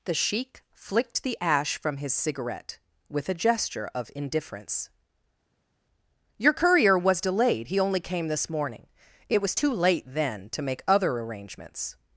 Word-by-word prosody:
The 170 - -2
Sheik 245 - -1
flicked 235 +4 -1
the 255 -3 -3
ash 150 -3 +2
from 150 -2 -3
his 140 -1 -3
cigarette 130 -4 -2 0.3
with 145 +1 -5
a 190 - 0
gesture 225 +6 0
of 125 -3 -6
indifference. 140 -8 -3 1.5
"Your 285 +8 +6
courier 320 - +6
was 185 0 +3
delayed, 185 - +1
he 195 - 0
only 190 -1 +2
came 175 -1 -4
this 155 +1 -1
morning. 145 -7 -5 0.4
It 210 - +3
was 200 -2 0
too 290 -3 +1
late 180 -3 +2
then 130 -8 -3
to 120 +5 -4
make 130 -2 -4
other 195 0 +5
arrangements." 110 -4 -8
165 Hz, 155 wpm, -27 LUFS, 140-200 Hz, 1.5 s, Your